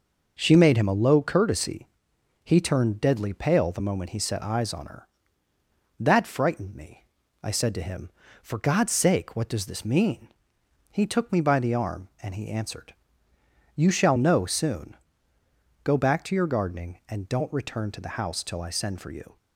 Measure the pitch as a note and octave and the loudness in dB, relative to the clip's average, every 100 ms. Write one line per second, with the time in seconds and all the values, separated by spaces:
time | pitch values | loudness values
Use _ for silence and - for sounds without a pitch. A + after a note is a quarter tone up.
0 | _ _ _ - - D#3+ E3 A2+ G2+ G2+ | _ _ _ -8 6 8 8 6 2 2
1 | B2 D3+ C#3+ F3 G#3+ A2+ - - - _ | 4 4 4 0 2 -2 -4 -10 -16 _
2 | _ _ _ _ - E3+ - C#3 A#2 G#2 | _ _ _ _ 2 2 4 0 2 2
3 | C#3 A#2+ G#2 F#2 - E3+ E2+ F2 G2+ G2 | 0 0 -2 -4 2 2 2 -2 -4 -4
4 | F2+ G#2+ - G2 G2+ A#2 A2 E2 D2 - | -6 -6 -4 -6 -4 -4 -4 -8 -12 -16
5 | _ _ _ _ _ _ _ _ _ _ | _ _ _ _ _ _ _ _ _ _
6 | A#2 A3 - - D3 - G2 G2 D2+ - | 2 2 2 -2 -2 -2 -12 -12 -20 -20
7 | _ _ _ _ A2 - A#2 G2 F2 F#2 | _ _ _ _ -6 -2 -2 -4 -8 -10
8 | F2 _ - - - A2+ C#3+ F3+ A#3 - | -12 _ -20 -20 -10 -4 0 2 0 2
9 | F3+ F#3 - - A2 G#2+ F#2+ - G#2+ C#3+ | 2 2 -2 -6 -4 -4 -6 -8 0 2
10 | A3 - A2 _ _ _ _ _ _ - | 2 -2 -14 _ _ _ _ _ _ -2
11 | G#3 A#3 A#3 F3+ D3 C#3 B2 A#2+ F#2+ E2+ | 0 0 0 0 4 2 2 0 -2 -6
12 | F#2+ _ G2+ F#2+ G#2 G#2+ A2+ - - _ | -12 _ -10 -8 -6 -6 -6 -10 -18 _
13 | _ _ _ _ _ _ _ - F3 F3+ | _ _ _ _ _ _ _ 0 2 4
14 | F3 B2+ D3 D3 F2+ - D#3 F2 - - | 4 4 4 2 0 -2 -2 -4 -10 -20
15 | _ _ _ _ _ _ _ _ - C#3+ | _ _ _ _ _ _ _ _ 0 2
16 | C3+ C#3+ - F#3+ F3 A#2+ F#2+ F2+ E2+ F2+ | 2 0 -2 -2 0 0 -2 -6 -10 -12
17 | - G#2+ F#2+ B2+ C3 C#3+ - A#2 A2 - | -10 -10 -4 -4 -2 -6 -6 -6 -6 -8
18 | F2+ - F#2 - - F2 E2+ - G#2+ F2+ | -10 -6 -6 -6 -8 -8 -6 -6 -6 -6
19 | - D#2 - _ _ | -10 -12 -14 _ _